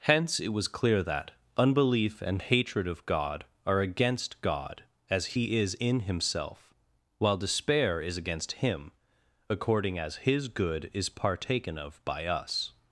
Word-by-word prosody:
Hence 160 +2 +5
it - - -3
was 105 -3 0
clear 110 -2 +3
that - - -4 0.3
unbelief 125 -5 +4
and 95 -1 -2
hatred 125 -4 +2
of 85 -3 -6
God - - -2 0.2
are 95 0 +4
against 120 +6 0
God - - -3 0.3
as 95 +4 0
He 115 -2 +1
is 100 -4 +1
in 120 +2 +1
Himself, 95 -5 -2 0.5
while 105 -2 +4
despair 100 - +2
is 90 0 -4
against 80 -2 -3
Him, 70 +1 -2 0.6
according 105 -5 +1
as 80 -2 -5
His 135 +1 +2
good 95 -9 -2
is 95 -2 0
partaken 95 - -2
of 75 +2 -11
by - - -4
us. - - -1
100 Hz, 150 wpm, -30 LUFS, 90-125 Hz, 0.6 s, Hence